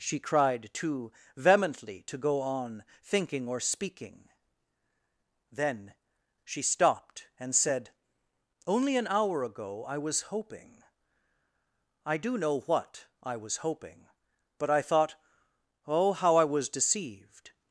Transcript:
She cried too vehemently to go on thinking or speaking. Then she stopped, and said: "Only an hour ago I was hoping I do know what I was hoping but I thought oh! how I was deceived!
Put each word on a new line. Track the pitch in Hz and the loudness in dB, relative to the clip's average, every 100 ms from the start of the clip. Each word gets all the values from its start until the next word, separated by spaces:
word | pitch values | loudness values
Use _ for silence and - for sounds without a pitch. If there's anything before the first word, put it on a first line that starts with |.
She | - 147 | -6 -6
cried | - 156 139 123 110 | 2 4 4 0 -6
too | - 165 139 113 - - - | -8 -4 -4 -8 -14 -20 2
vehemently | 147 202 185 - 110 95 - | 6 6 4 -4 -12 -14 -12
to | 139 | -4
go | 143 143 | 0 0
on | 135 135 123 107 - - | -2 -4 -6 -10 -14 -20
thinking | - 202 175 143 123 | -2 -2 0 -4 -4
or | 123 | -4
speaking. | - - 101 - 101 90 _ _ _ _ _ _ _ _ _ _ _ _ _ | -4 -4 -8 -10 -16 -18 _ _ _ _ _ _ _ _ _ _ _ _ _
Then | 120 147 117 98 _ _ _ _ _ - | -4 -2 -4 -12 _ _ _ _ _ -12
she | 151 | -6
stopped, | - - 170 110 _ - - _ | -4 4 4 4 _ -20 -20 _
and | 127 | -2
said: | 127 156 131 117 _ _ _ _ _ _ _ - | 0 2 -2 -4 _ _ _ _ _ _ _ -2
"Only | 220 277 254 | 0 2 0
an | |
hour | 208 202 208 160 | 0 0 0 0
ago | 123 107 101 101 | -4 -6 -8 -8
I | 123 147 | -6 -4
was | 151 147 - | -2 -4 -4
hoping | 208 214 90 - - _ _ _ _ _ _ _ _ _ _ _ _ | -8 -8 -16 -18 -20 _ _ _ _ _ _ _ _ _ _ _ _
I | 151 156 | -4 -2
do | 214 247 | -2 -2
know | 156 143 | 0 -2
what | - 151 - - - _ | 0 0 0 -20 -20 _
I | 127 120 | -8 -8
was | 107 - | -8 -6
hoping | 160 151 82 78 90 _ _ _ _ _ | -4 -6 -10 -18 _ _ _ _ _ _
but | 143 | 2
I | 147 | 2
thought | - 160 156 - _ _ _ _ _ _ - | 4 4 4 -2 _ _ _ _ _ _ -2
oh! | 156 196 | 2 2
how | 170 180 | 4 6
I | 165 | 6
was | 156 147 127 | 6 2 -2
deceived! | 135 - 214 151 95 - - - _ _ | -2 0 0 -4 -14 -20 -20 -20 _ _